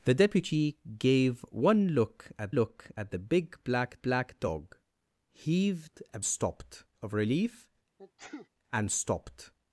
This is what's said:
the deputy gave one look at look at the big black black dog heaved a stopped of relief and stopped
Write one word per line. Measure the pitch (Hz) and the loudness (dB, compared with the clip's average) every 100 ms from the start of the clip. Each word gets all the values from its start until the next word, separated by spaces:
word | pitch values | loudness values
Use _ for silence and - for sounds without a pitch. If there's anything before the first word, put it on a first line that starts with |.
the | - | 2
deputy | 131 208 190 - 151 151 - - 107 | 4 4 4 0 0 0 -2 -16 0
gave | 127 131 131 123 - | 4 4 4 0 -10
one | 107 156 214 196 | 0 4 4 4
look | 139 110 - - - | 2 0 -2 -20 -10
at | 104 | -2
look | 117 110 - - - | 0 0 -4 -16 -12
at | 104 | -8
the | 92 | -8
big | 98 175 165 - | -2 -2 -2 -10
black | - 123 123 - | -2 -2 -2 -4
black | 123 127 123 - | -2 -2 -2 -6
dog | 92 80 82 - _ _ _ _ _ | -6 -6 -10 -20 _ _ _ _ _
heaved | _ 151 175 196 180 156 - - | _ -2 0 0 -2 -10 -20 -16
a | 110 | -8
stopped | - - 104 - - - _ _ | -6 -2 -4 -4 -20 -20 _ _
of | 107 | -6
relief | 104 107 147 233 - _ _ _ _ - _ - 302 - _ _ | -2 0 0 -2 -6 _ _ _ _ -20 _ -18 -16 -18 _ _
and | - 208 | -2 -2
stopped | - - 90 - - - _ _ | -2 -4 -4 -6 -18 -20 _ _